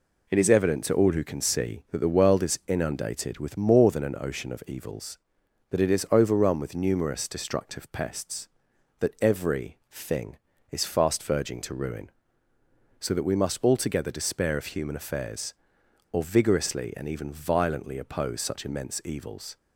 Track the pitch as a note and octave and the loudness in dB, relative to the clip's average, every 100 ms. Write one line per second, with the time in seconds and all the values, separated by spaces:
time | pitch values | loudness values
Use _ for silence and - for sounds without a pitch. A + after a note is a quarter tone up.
0 | _ _ _ G2 G2 A2 F#2 D2+ - - | _ _ _ 2 6 6 6 0 0 4
1 | G2 E2 D2+ C#2+ - - A#1+ G#1+ _ - | 4 4 -4 -4 -2 -2 -4 -6 _ -2
2 | E2+ F2 F#2+ F#2+ F2 - - F2+ D#2+ C#2+ | 2 6 6 6 2 -4 -2 0 0 -2
3 | A1 A#1 C2 A1+ D2 - G#2 A#2+ A2+ D#2 | -4 -6 -8 -8 -8 -2 6 8 8 4
4 | C#2+ - C2+ C2+ B1+ B1 - B1+ A1 G#1 | -4 -4 -6 -8 -8 -10 -8 -10 -10 -12
5 | - - _ _ _ _ _ F#2 F#2+ G2 | -14 -16 _ _ _ _ _ 0 4 2
6 | - A2+ A2 G#2 G2+ E2 C#2+ E2+ F#2+ F#2 | 4 4 6 4 4 2 -4 -2 0 2
7 | D#2 C2+ - F2 - - - - - - | 0 -4 -8 -10 -6 -6 -6 -14 -12 -8
8 | C#2+ - - - - _ _ _ _ _ | -6 -8 -12 -12 -14 _ _ _ _ _
9 | F2 _ A2 F#2+ F2+ C#2 A1+ _ _ - | -4 _ 2 2 0 -2 -4 _ _ -18
10 | - D2+ G#1+ - _ _ _ - - - | -4 -4 -4 -14 _ _ _ -6 -2 2
11 | D#2+ - - D2 C#2 A#1+ - C2 C2+ A1+ | 2 0 -2 -2 -2 -8 -8 -6 -6 -6
12 | G1+ _ _ _ _ _ _ _ _ _ | -14 _ _ _ _ _ _ _ _ _
13 | - F2 D#2 G2 F#2+ - B2 C3 A2+ F2+ | -4 -2 0 2 2 2 2 4 2 -2
14 | D2 D2+ - - E2+ D2 - - D2 D2+ | -4 -6 -6 -2 -2 -2 -4 -6 -6 -8
15 | - D2 A#1 A1 - _ _ _ _ _ | -6 -6 -6 -8 -12 _ _ _ _ _
16 | _ F2 D#2+ A2 A2 F2+ - C#2 A#1+ - | _ -4 2 4 4 2 0 -6 -8 -8
17 | D2 D#2 D2 D2+ D#2 E2+ E2+ D2 C2+ C2 | -8 -6 -8 -8 0 2 2 -2 -6 -10
18 | B1+ - C#2 A#1 - - C#2+ C#2+ B1+ - | -8 -4 -4 -4 -6 -6 -6 -6 -6 -8
19 | - D2 - G1+ - - _ | -6 -8 -10 -14 -16 -18 _